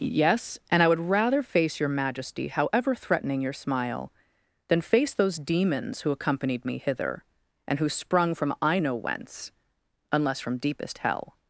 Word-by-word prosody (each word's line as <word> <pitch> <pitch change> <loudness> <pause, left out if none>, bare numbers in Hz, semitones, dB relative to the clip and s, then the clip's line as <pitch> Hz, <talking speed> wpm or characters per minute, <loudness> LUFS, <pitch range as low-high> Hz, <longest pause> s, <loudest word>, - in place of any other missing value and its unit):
Yes, 235 -3 +2
and 170 - +7
I 170 - +8
would 165 0 +5
rather 215 +11 +3
face 165 - +1
your 150 - +1
majesty, 135 -2 -3
however 235 - +1
threatening 165 - -1
your 135 0 -2
smile, 125 - -4 0.6
than 170 0 +4
face 245 - +3
those 195 -4 +2
demons 165 0 -1
who 150 - 0
accompanied 135 -3 -1
me 65 - -4
hither - - -3 0.4
and 140 +1 -1
who 155 -1 +1
sprung 170 +2 +1
from 145 -1 -1
I 155 +5 +4
know 150 -9 +1
whence, 115 - -6 0.6
unless 145 -3 +2
from 125 +1 -4
deepest 145 +3 -4
hell." - - -3
150 Hz, 160 wpm, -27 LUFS, 135-180 Hz, 0.6 s, I